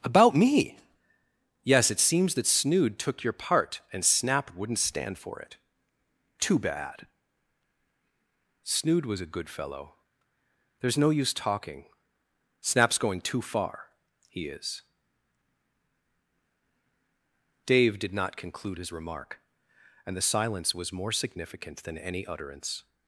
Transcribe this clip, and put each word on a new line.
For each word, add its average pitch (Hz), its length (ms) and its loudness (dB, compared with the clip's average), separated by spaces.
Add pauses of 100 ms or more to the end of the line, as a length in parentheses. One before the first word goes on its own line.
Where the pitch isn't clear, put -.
"About 208 320 8
me!" 254 440 4 (840)
"Yes, 131 280 6
it 101 80 0
seems 175 340 4
that - 140 0
Snood 143 500 2
took - 260 -4
your 113 100 0
part, - 480 0 (120)
and 92 100 -6
Snap 131 520 2
wouldn't 104 240 -4
stand 90 400 -2
for - 200 -12
it. - 180 -18 (800)
Too - 180 2
bad! 73 500 -4 (1600)
Snood 160 420 0
was 104 160 -4
a 80 140 -10
good 82 120 -4
fellow. 71 480 -10 (840)
There's 127 180 0
no 147 120 4
use 147 240 0
talking, 101 560 -6 (720)
Snap's - 360 4
going 95 240 -2
too - 200 -4
far - 460 -6 (440)
he 85 160 -8
is" - 360 -10 (2750)
Dave 120 340 6
did 98 140 -4
not 98 240 -2
conclude 90 400 -8
his 90 140 -10
remark, 80 500 -12 (640)
and 95 100 -6
the 92 60 -4
silence 110 540 -2
was 87 180 -8
more 95 180 -6
significant - 720 -8
than 80 140 -10
any 90 280 -8
utterance. 73 580 -10 (240)